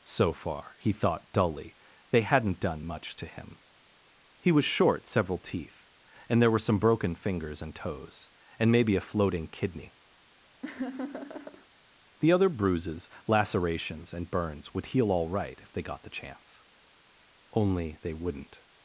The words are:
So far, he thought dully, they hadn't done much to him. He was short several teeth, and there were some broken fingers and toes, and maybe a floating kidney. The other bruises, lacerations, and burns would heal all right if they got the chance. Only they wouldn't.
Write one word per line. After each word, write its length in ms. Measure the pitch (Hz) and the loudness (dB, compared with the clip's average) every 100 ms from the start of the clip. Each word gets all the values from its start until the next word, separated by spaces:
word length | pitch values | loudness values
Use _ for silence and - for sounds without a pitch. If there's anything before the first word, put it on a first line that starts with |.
So 300 | - - 90 | -8 0 0
far, 420 | 78 85 73 - - | 0 -8 -8 -12 -4
he 120 | 107 | -2
thought 400 | 98 98 82 - | 0 0 -2 -2
dully, 440 | 101 87 76 80 - - - _ | 0 0 -2 -12 -20 -20 -20 _
they 120 | 120 | 2
hadn't 380 | 104 135 110 90 | 4 2 2 -2
done 260 | 92 78 | -4 -4
much 320 | 80 80 - - | -6 -8 -10 -12
to 80 | 80 | -14
him. 340 | - - - _ _ _ _ _ _ _ _ | -14 -18 -20 _ _ _ _ _ _ _ _
He 120 | 180 | 4
was 120 | 151 | 4
short 420 | 139 - 175 82 - | 4 4 4 4 0
several 320 | 120 95 87 | 0 0 -4
teeth, 520 | - 92 - - - _ _ - - | -4 -8 -8 -18 -20 _ _ -20 0
and 140 | 117 | 4
there 100 | 117 | 6
were 60 | 110 | 4
some 220 | - 104 | 2 4
broken 360 | 110 113 92 85 | 4 4 0 -4
fingers 460 | 104 87 78 76 | -4 -4 -6 -8
and 140 | 78 - | -10 -8
toes, 540 | 90 71 - - - _ - - | -8 -8 -12 -18 -20 _ -20 0
and 140 | 113 | 4
maybe 240 | 117 110 92 | 4 4 2
a 60 | |
floating 460 | - 107 98 87 80 | 0 0 2 0 -8
kidney. 520 | - 98 80 69 _ - - _ _ - _ 285 - 262 262 269 - 285 - - - - _ _ _ _ _ | -6 -6 -6 -16 _ -20 -20 _ _ -20 _ -14 -10 -10 -8 -10 -10 -12 -14 -16 -20 -20 _ _ _ _ _
The 120 | 156 | 4
other 160 | 180 190 | 6 4
bruises, 600 | 123 98 87 82 80 - - - | 4 2 2 -2 -8 -12 -12 2
lacerations, 880 | 107 104 101 87 82 - 80 82 | 2 4 0 0 -2 -6 -10 -10
and 160 | 85 85 | -8 -4
burns 440 | 92 82 73 - | -2 -4 -8 -8
would 120 | - - | -8 -2
heal 260 | 127 107 | 0 2
all 160 | 90 82 | 2 0
right 300 | 98 71 - | -4 -6 -12
if 120 | - | -10
they 100 | 95 | -10
got 200 | 78 73 | -8 -10
the 80 | - | -12
chance. 520 | - 139 - - - - _ _ _ _ _ _ _ _ | -14 -14 -18 -20 -20 -20 _ _ _ _ _ _ _ _
Only 460 | 113 101 92 82 80 | 2 2 2 -2 -6
they 120 | 87 | -8
wouldn't. 460 | 80 87 71 69 - _ _ | -6 -6 -8 -14 -20 _ _